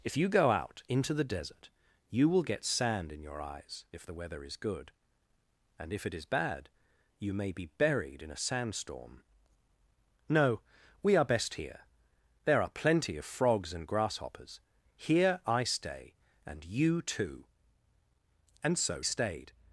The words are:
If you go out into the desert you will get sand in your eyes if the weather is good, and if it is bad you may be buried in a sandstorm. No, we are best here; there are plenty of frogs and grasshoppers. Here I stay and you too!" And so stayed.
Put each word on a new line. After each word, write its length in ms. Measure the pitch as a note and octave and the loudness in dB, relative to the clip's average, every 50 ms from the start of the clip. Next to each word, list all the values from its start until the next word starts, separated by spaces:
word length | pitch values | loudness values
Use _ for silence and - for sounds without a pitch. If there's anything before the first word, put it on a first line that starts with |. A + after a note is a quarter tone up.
| _ | _
If 140 | G#2+ - | -2 0
you 120 | C3+ F3 G3 | 0 0 4
go 220 | G3 G3+ E3 B2+ | 6 6 6 6
out 300 | G#2+ F2 B1+ - - - - - | 4 4 0 -6 -14 -20 -4 0
into 240 | B2 C3+ C3+ - D#3 | 0 0 2 2 0
the 100 | D3+ D3+ | -2 0
desert 460 | B2 G2+ F2 D2 - - _ - - _ _ _ _ _ _ _ _ | -2 -2 -4 -4 -8 -12 _ -20 -20 _ _ _ _ _ _ _ _
you 180 | - A2+ C#3 | 2 4 4
will 160 | D#3+ F3+ F#3 D#3 | 6 6 4 2
get 220 | - G#2 - - | 2 -4 -4 -2
sand 460 | - - - B2 A#2 A2 G2 E2+ D2+ | -4 0 0 2 2 0 0 -2 -6
in 100 | D2+ D2+ | -8 -10
your 200 | D2+ D2+ D2 D2+ | -10 -10 -8 -8
eyes 440 | D2+ D2 D2 D2 - - - - - _ - | -8 -8 -8 -12 -12 -14 -16 -16 -14 _ -16
if 120 | E2 - | -14 -12
the 80 | - E2+ | -12 -10
weather 300 | E2 F2 E2 D#2+ D2 C#2 | -10 -8 -8 -8 -10 -10
is 140 | C#2+ - | -12 -12
good, 340 | - - A2 F#2+ D2 - - _ _ _ _ _ _ _ _ _ _ _ _ _ _ _ _ _ _ | -6 -4 -4 -4 -4 -8 -14 _ _ _ _ _ _ _ _ _ _ _ _ _ _ _ _ _ _
and 140 | E2+ E2 G2+ | -8 -6 -6
if 120 | G2 - | -6 -4
it 80 | G#2 F2 | -6 -8
is 120 | E2 D#2 | -8 -4
bad 440 | _ C3 C#3 E3 D3 E2 C#2 C#2 - _ _ _ _ _ _ _ _ _ _ | _ -2 0 0 -2 -4 -6 -10 -18 _ _ _ _ _ _ _ _ _ _
you 140 | G#2 G2+ F#2+ | -6 -4 -2
may 180 | G2+ G2+ G2 | -2 -4 -4
be 180 | F2 - F2+ D2+ _ | -6 -8 -10 -12 _
buried 440 | - D3 D#3 D3 A#2+ D#2+ C2+ C#2 - | 2 2 4 4 0 -2 -4 -10 -12
in 100 | D#2 D#2 | -12 -12
a 60 | D2 | -8
sandstorm. 840 | - - - C3+ B2 B2 A2 G2 - - - C#2+ B1+ B1 A#1 B1 B1 _ _ _ _ _ _ _ _ _ _ _ _ _ _ _ _ _ _ _ _ _ | -6 -4 -4 -2 -2 -2 -4 -6 -8 -8 -10 -10 -12 -12 -16 -20 -20 _ _ _ _ _ _ _ _ _ _ _ _ _ _ _ _ _ _ _ _ _
No, 340 | - D3+ D#3 D3 C3 A2+ - _ _ _ - - - _ _ - | 2 4 4 6 4 2 0 _ _ _ -20 -20 -20 _ _ 4
we 120 | G3+ G3+ | 6 6
are 100 | E3+ C#3 | 6 6
best 280 | - A#2+ A2+ - - - | 6 4 2 2 -2 -6
here; 280 | - D#2 C2 - - - _ _ _ _ _ _ _ _ _ _ _ _ | -8 -10 -10 -12 -16 -20 _ _ _ _ _ _ _ _ _ _ _ _
there 180 | D3+ D3 A#2+ F#2 | 2 4 4 2
are 60 | E2 | 0
plenty 460 | _ - - D3+ E3 E3+ - - E2 | _ 0 4 4 4 4 2 -2 -6
of 140 | D2+ - - | -8 -8 -10
frogs 440 | - - B2+ B2 A2+ G#2 F2+ D#2 F2 | -2 2 4 4 4 4 0 -4 -8
and 120 | E2+ D#2+ | -8 -6
grasshoppers. 760 | - G2+ G#2+ A2 G#2+ - - - - - - B1 - - - _ _ _ _ _ _ _ | -2 0 0 0 0 -2 -6 -8 -10 -10 -14 -18 -18 -18 -20 _ _ _ _ _ _ _
Here 440 | _ - - D#3 E3+ F#3 F#3+ F3+ F3+ _ | _ 0 2 4 6 6 4 2 0 _
I 180 | A2 A2+ B2 B2 | 0 2 2 2
stay 520 | - - - - E2 C#2 C2 B1+ - _ _ _ _ _ _ _ | 0 -2 -4 -6 -8 -10 -10 -14 -18 _ _ _ _ _ _ _
and 180 | - D2+ D#2 D2+ | -12 -12 -12 -10
you 380 | E2 G2+ B2+ D#3 E3 E3+ E3+ D#3+ | -6 -2 2 2 2 2 0 -2
too!" 420 | - - - G#2 D#2 C2+ B1+ - _ _ _ _ _ _ _ _ _ _ _ _ _ _ _ _ _ _ _ _ _ _ _ - | -6 -4 -4 -4 -4 -4 -12 -16 _ _ _ _ _ _ _ _ _ _ _ _ _ _ _ _ _ _ _ _ _ _ _ 0
And 160 | D3+ F3 E3+ | 0 0 2
so 240 | - - F2 C#2 | 0 -2 -2 -2
stayed. 500 | - - - - A#2+ G#2 E2 C2+ C2 - _ _ _ _ | -4 -4 -2 0 -2 -2 -2 -8 -12 -16 _ _ _ _